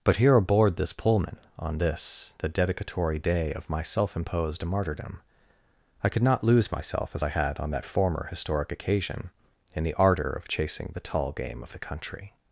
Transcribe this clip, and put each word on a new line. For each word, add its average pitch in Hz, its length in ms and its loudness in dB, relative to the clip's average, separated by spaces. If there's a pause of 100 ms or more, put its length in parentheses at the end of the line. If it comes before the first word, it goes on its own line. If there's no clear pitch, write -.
But 95 120 4
here 131 200 6
aboard 95 420 4
this - 160 -2
Pullman 107 440 0 (220)
on 78 180 -4
this, - 640 -2
the - 100 -2
dedicatory 87 680 -2
day 82 340 0
of - 160 -10
my 78 140 -2
self - 320 0
imposed 82 500 -4
martyrdom, 87 540 -4 (840)
I 107 60 2
could 110 140 2
not 131 200 4
lose 113 280 6
myself - 420 -4
as - 100 0
I 76 80 2
had 71 300 0
on 76 120 -2
that 71 140 -4
former 92 440 0
historic - 420 -2
occasion 92 600 -2 (420)
in 82 100 -2
the 80 120 0
ardor 87 340 4
of - 180 -6
chasing - 460 -4
the - 80 -8
tall 69 320 -2
game 60 300 -8
of - 100 -16
the - 80 -14
country. - 540 -10 (180)